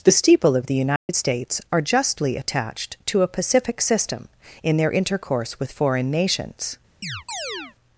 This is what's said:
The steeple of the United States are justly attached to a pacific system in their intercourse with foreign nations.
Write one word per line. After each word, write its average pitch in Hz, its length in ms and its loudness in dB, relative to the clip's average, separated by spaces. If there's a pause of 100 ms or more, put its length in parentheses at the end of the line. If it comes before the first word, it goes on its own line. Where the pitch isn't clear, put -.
The 190 80 8
steeple 190 440 6
of 127 100 0
the 135 160 0
United 143 340 -2
States - 480 -4 (120)
are 170 80 2
justly 151 560 0
attached - 600 -6 (100)
to 190 160 2
a 180 40 4
pacific 240 540 0
system - 480 -2 (320)
in 160 160 2
their 156 140 2
intercourse 185 680 -2
with - 120 -4
foreign 131 400 0
nations. - 640 -2 (1200)